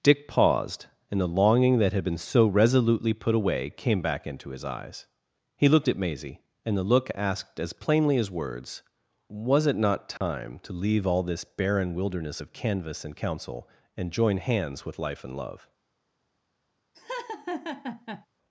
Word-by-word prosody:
Dick 145 0 +6
paused, - - +2 0.2
and 100 -1 0
the 90 - +1
longing 110 +8 +5
that 100 -4 +3
had 100 - 0
been 85 -3 -2
so 110 +7 +4
resolutely 115 +2 +4
put 115 +1 0
away 100 -5 0
came - - 0
back - - -2
into 70 -1 -9
his 65 -1 -10
eyes. - - -8 0.5
He 145 - +5
looked 155 -1 +5
at 125 - +2
Maisie, 85 -8 -5 0.2
and 110 -2 0
the 95 - 0
look 125 +6 +3
asked 100 -3 -4
as 85 +1 -4
plainly 155 -2 +3
as 110 -5 0
words, 65 -8 -7 0.5
Was 130 +9 +2
it 145 - +3
not 100 -3 0
time - - -5
to - - -11
leave 100 +3 0
all 90 -1 +2
this 85 -1 -4
barren 95 -2 -1
wilderness 90 -4 -4
of - - -13
canvas 95 -8 -4
and 75 -1 -10
counsel - - -6 0.3
and 90 -2 -5
join 105 +1 +2
hands 95 - -2
with - - -9
Life - - -5
and 65 - -10
Love? 70 - -10
100 Hz, 160 wpm, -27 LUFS, 85-115 Hz, 0.5 s, Dick